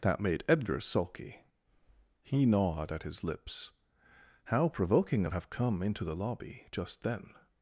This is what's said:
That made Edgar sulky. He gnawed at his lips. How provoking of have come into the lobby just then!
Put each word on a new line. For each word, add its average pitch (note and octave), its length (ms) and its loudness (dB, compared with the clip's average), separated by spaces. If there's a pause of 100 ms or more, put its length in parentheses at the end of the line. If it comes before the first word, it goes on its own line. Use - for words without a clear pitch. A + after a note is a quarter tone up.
That F#2+ 180 2
made F#2+ 280 0
Edgar A#2 320 2
sulky. - 600 -4 (800)
He C#3 240 2
gnawed F2+ 460 4
at D#2+ 120 -6
his - 200 -8
lips. - 480 -8 (760)
How C#3+ 220 2
provoking A2 580 4
of E2+ 100 -2
have F#2 200 -4
come A2 320 0
into G#2 220 -2
the D#2+ 120 -4
lobby - 540 -8
just - 320 -8
then! A#2 320 -6 (260)